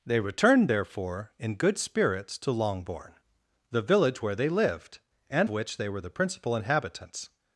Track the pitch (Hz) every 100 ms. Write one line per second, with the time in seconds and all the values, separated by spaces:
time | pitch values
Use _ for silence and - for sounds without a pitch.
0 | - 117 101 - 220 269 175 104 95 -
1 | 92 90 107 _ 113 98 - - - 226
2 | 165 95 - - - 113 107 92 90 82
3 | - _ _ _ _ _ _ 120 104 202
4 | 139 131 107 101 147 180 202 85 - -
5 | _ _ _ 139 117 107 110 - 104 98
6 | 107 - 185 - 123 117 101 151 143 -
7 | - - - _ _